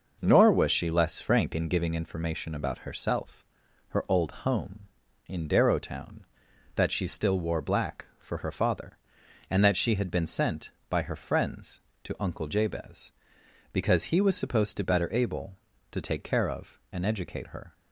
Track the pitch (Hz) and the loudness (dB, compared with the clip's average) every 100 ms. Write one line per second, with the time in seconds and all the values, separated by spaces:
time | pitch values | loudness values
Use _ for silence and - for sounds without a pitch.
0 | _ _ 90 143 220 95 76 - 85 82 | _ _ 6 8 8 6 2 2 2 2
1 | 80 - - 120 82 82 82 87 82 82 | 2 0 2 2 2 -2 0 0 0 -2
2 | 80 82 82 78 - 76 69 65 - - | -4 -4 -4 -4 -6 -4 -4 -4 -8 -2
3 | - 120 - - _ _ _ _ _ 104 | 0 0 -4 -18 _ _ _ _ _ -4
4 | - 92 82 - 135 120 73 - - _ | 2 2 2 -2 -2 -2 -4 -14 -18 _
5 | _ _ - 92 78 92 127 82 - 69 | _ _ -8 -6 2 2 4 2 -2 -10
6 | - - - _ _ _ - - 90 - | -10 -16 -20 _ _ _ -8 0 0 0
7 | 90 - 104 95 85 82 73 104 90 - | -2 0 2 0 0 -2 0 0 -2 -8
8 | - _ - 85 - - 117 104 - _ | -20 _ -8 -6 -6 -2 -2 -2 -8 _
9 | _ _ _ - _ 95 104 98 - 101 | _ _ _ -20 _ 4 4 4 0 0
10 | 92 87 82 - 143 78 - _ _ 87 | 0 0 0 0 0 -2 -10 _ _ -2
11 | 80 78 - 156 117 98 - - _ _ | -2 -8 -2 0 0 -4 -12 -14 _ _
12 | - - 95 - 78 98 107 - - - | -12 -4 -4 -2 -2 0 0 -4 -12 -18
13 | - _ _ _ _ _ _ 98 98 90 | -20 _ _ _ _ _ _ -2 4 2
14 | - 170 202 185 - 113 104 - 92 90 | 4 2 2 0 0 0 0 0 0 0
15 | 85 113 117 71 76 - _ _ _ 95 | 2 0 0 -2 -8 -16 _ _ _ -8
16 | - 78 - 123 90 69 85 - _ 92 | -4 -4 0 0 0 -4 -10 -20 _ -4
17 | 95 107 87 - - - - _ _ | -2 -2 -4 -8 -8 -12 -14 _ _